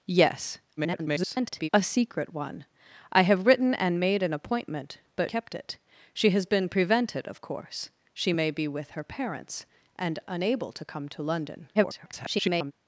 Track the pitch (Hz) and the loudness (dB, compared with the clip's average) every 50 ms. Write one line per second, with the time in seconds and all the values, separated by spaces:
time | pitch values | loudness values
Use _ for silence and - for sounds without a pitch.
0 | _ - 180 175 165 - - - - - - - _ _ _ - 151 160 175 - | _ 2 6 6 6 6 4 -4 -10 -12 -12 -14 _ _ _ -4 -2 -2 -2 -2
1 | 160 151 147 147 185 - - 254 247 - - - 160 156 - 202 185 - - 247 | -2 -2 0 -2 -2 -2 -2 -4 -4 -4 -4 -6 -2 2 2 2 2 4 2 0
2 | 240 - - 165 147 - - 151 143 139 - - 143 _ _ _ _ - - - | 0 0 -2 -6 -6 -4 -6 -8 -8 -6 -8 -12 -14 _ _ _ _ -20 -20 -20
3 | - - - 190 185 180 208 185 185 240 262 - 254 254 254 - 190 180 175 175 | -18 2 4 4 6 6 4 6 8 6 6 6 6 0 2 2 0 0 2 2
4 | 180 185 202 202 185 165 156 147 - - 240 240 - - 156 147 131 - - - | 2 2 2 2 0 0 -2 -4 -4 -4 -4 -4 -4 -6 -8 -8 -8 -10 -16 -20
5 | _ _ _ - 175 - - 226 - - - - - - - _ _ _ _ - | _ _ _ -4 -4 -2 -2 -6 -6 -6 -12 -12 -10 -12 -14 _ _ _ _ -20
6 | - _ _ - - 214 180 202 185 - 214 196 190 175 - 196 180 170 220 240 | -20 _ _ 2 4 4 4 4 2 2 2 2 2 2 2 0 2 4 4 2
7 | 247 220 - 143 - - 202 - - - 143 - - - - - - - _ _ | 2 -2 -4 -8 -8 -8 -12 -14 -10 -8 -8 -8 -8 -12 -12 -12 -12 -14 _ _
8 | _ _ _ - - 190 170 165 160 156 147 160 156 147 139 143 147 - - 156 | _ _ _ -4 -2 0 0 2 0 -2 -2 -2 -4 -4 -4 -6 -8 -8 -10 -12
9 | 151 - - - 269 214 156 117 67 - - - - _ _ _ _ _ _ - | -10 -10 -8 -6 -6 -6 -6 -8 -10 -12 -14 -14 -14 _ _ _ _ _ _ -4
10 | 185 170 156 - _ - 185 170 180 208 262 233 139 104 - - 151 - - 156 | -4 -4 -4 -4 _ -8 -4 -2 0 0 0 0 -2 -8 -8 -12 -14 -10 -8 -8
11 | 143 147 - - 147 151 165 170 151 131 - - 160 - _ 214 196 - - - | -8 -8 -8 -6 -4 -2 -2 -2 -4 -6 -10 -16 -18 0 _ 2 2 2 0 -12
12 | - - - - - - - 202 - 185 175 170 151 139 - _ _ | -16 -18 -14 -12 -8 -4 -2 0 2 2 2 2 0 -2 -8 _ _